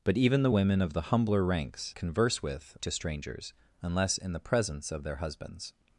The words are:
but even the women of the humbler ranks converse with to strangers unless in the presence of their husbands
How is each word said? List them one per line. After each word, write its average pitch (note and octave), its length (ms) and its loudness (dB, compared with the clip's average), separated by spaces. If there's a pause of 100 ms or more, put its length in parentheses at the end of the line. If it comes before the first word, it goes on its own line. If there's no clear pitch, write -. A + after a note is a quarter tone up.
but F#2+ 140 4
even C3 240 6
the C3+ 100 6
women G2 300 4
of E2 140 0
the E2+ 80 -2
humbler G#2+ 420 2
ranks E2+ 500 -2
converse G#2 480 0
with C#2 400 -8
to D#2+ 100 -6
strangers - 600 -8 (300)
unless F2+ 360 0
in F#2 140 -6
the E2 80 -4
presence G2+ 520 -2
of D2+ 120 -6
their D2 120 -6
husbands D#2+ 580 -10 (240)